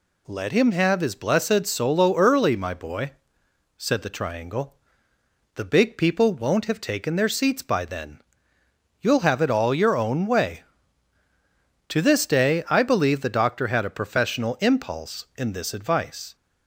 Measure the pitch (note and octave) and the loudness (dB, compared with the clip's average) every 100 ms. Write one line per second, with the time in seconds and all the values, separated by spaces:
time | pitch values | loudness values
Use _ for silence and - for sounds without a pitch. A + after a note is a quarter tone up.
0 | _ _ - G2 G2 G3 C4 F3 F#3 G3 | _ _ -10 -6 -2 2 2 2 0 0
1 | D3+ - G2+ D#3 - G#3 - - B2 D#3+ | -2 -4 0 0 2 0 0 -2 0 4
2 | F3+ E3+ G3+ C#4 F#3+ G#2+ F2+ F2+ E2 F#2 | 2 4 4 4 2 0 -4 -6 -8 -6
3 | C#3 _ _ _ _ _ _ _ - A#2 | -8 _ _ _ _ _ _ _ -2 -2
4 | - - F#2 E2+ E2+ A2+ C#3 _ _ _ | -2 -8 -8 -8 -8 -6 -8 _ _ _
5 | _ _ _ _ _ - G#2 D#3 A3+ - | _ _ _ _ _ -12 2 4 2 2
6 | E3 E3+ A3+ D3+ A2+ G3+ A3 G#3+ - G#2 | -2 2 0 2 0 0 -2 -6 -6 -6
7 | D#3 E3+ G#3+ - C4+ C4+ - F#2+ F2 F2 | -4 -2 -2 0 -2 -2 -4 -4 -2 -8
8 | D2+ D2 _ _ _ _ _ _ _ _ | -10 -16 _ _ _ _ _ _ _ _
9 | G3+ C#4+ F3 C3 D#3 G#2+ A#2 C#3+ G#3+ D3+ | 0 2 2 2 2 2 2 2 0 0
10 | A2 C#3+ G3+ A#3+ G#2+ E2 _ _ _ _ | 0 -2 0 0 0 -6 _ _ _ _
11 | _ _ _ _ _ _ _ _ _ D#3 | _ _ _ _ _ _ _ _ _ 0
12 | G#3+ D4+ - C3+ C3+ E3 - E3+ B3 A#3 | 2 2 2 2 4 0 0 0 2 2
13 | C#3 C#3+ B2+ A2+ A#2+ - B2 A#2+ G2+ - | 2 0 -2 0 0 -2 -2 -2 -2 -6
14 | G#2 C3 A#2 - A2+ B2+ A3 C4 - D#2+ | -2 0 0 -2 -4 0 2 2 -2 -10
15 | D#2+ - - - A#2+ F#2 E2+ G#2 G#2 E3 | -10 -14 -16 -8 -6 -6 -8 -8 -2 -2
16 | - - - _ _ _ | -2 -14 -18 _ _ _